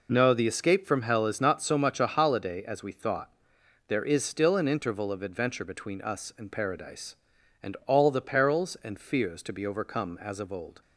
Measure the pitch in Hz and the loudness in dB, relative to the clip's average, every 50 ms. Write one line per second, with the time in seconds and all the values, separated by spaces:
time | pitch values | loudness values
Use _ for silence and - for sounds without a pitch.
0 | _ - 120 120 127 131 127 113 113 113 - - - 165 180 196 - - 151 135 | _ 2 4 6 6 6 6 4 2 2 0 2 2 4 2 2 2 0 0 0
1 | 113 117 117 110 110 107 104 - 131 143 151 - - - 156 143 143 135 - - | 2 0 0 2 2 0 0 2 2 2 2 2 0 0 0 2 2 0 2 0
2 | 127 113 - 151 156 156 131 107 95 92 87 92 101 113 107 - - 101 95 _ | -2 0 2 2 4 4 2 0 -2 -4 -8 -6 -8 -8 -10 -8 -8 -12 -12 _
3 | - 113 95 80 80 _ _ _ _ _ _ _ _ _ _ _ _ _ 110 107 | -2 -2 -2 -2 -6 _ _ _ _ _ _ _ _ _ _ _ _ _ -2 -2
4 | - 139 147 139 - - - - 156 165 196 202 160 135 147 151 - 123 104 98 | 2 2 2 2 2 -2 0 2 4 4 4 4 2 2 0 0 -2 -2 -2 -2
5 | 104 101 98 92 98 98 90 113 120 123 - - 90 85 92 - - 107 98 95 | -2 -4 -4 -4 -6 -8 -4 -2 -4 -4 -2 -6 -8 -10 -10 -10 -8 -8 -10 -6
6 | - 107 104 - - - - - 110 98 - 110 107 95 90 - 82 69 76 - | -6 -6 -6 -6 -8 -14 -14 -14 -14 -8 -6 -4 -4 -4 -4 -8 -10 -14 -14 -14
7 | - - - _ _ _ _ _ _ _ _ _ - 101 101 - _ - 135 143 | -14 -16 -16 _ _ _ _ _ _ _ _ _ -12 -10 -10 -10 _ 2 4 6
8 | 143 147 131 131 - - 131 135 135 143 147 165 185 175 - - - 113 101 - | 6 6 4 2 -4 0 2 4 4 4 4 0 -2 -4 -8 -12 -10 -10 -10 -10
9 | - - - 131 110 90 82 82 - - 95 95 101 101 101 107 104 - - 117 | -6 -2 0 0 0 0 -4 -8 -10 -10 -6 -4 -4 -4 -4 -4 -6 -4 -4 -4
10 | 101 87 85 85 101 104 101 98 104 92 98 90 80 78 - - _ _ _ | -4 -4 -8 -10 -8 -10 -8 -8 -8 -8 -8 -10 -10 -12 -16 -20 _ _ _